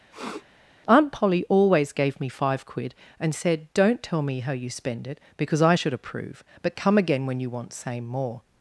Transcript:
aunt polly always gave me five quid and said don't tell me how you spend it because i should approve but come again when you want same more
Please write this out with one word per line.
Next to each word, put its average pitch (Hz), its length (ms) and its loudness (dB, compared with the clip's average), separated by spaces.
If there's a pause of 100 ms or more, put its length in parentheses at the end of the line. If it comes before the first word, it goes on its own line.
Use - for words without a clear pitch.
(880)
aunt 285 240 6
polly 180 380 0
always 190 440 4
gave 139 280 -2
me 131 80 -4
five 135 360 -2
quid 127 300 -10 (240)
and 156 160 -2
said 160 380 -4
don't 208 300 4
tell 160 200 -2
me 131 180 -4
how 135 120 -4
you 123 160 -6
spend 120 380 -8
it 143 120 -12 (180)
because 151 240 0
i 165 140 6
should 160 220 0
approve - 500 -12 (180)
but - 140 -4
come 202 220 4
again 151 280 0
when 127 140 -4
you 127 100 -6
want 120 220 -10
same 120 340 -8
more 120 360 -6 (180)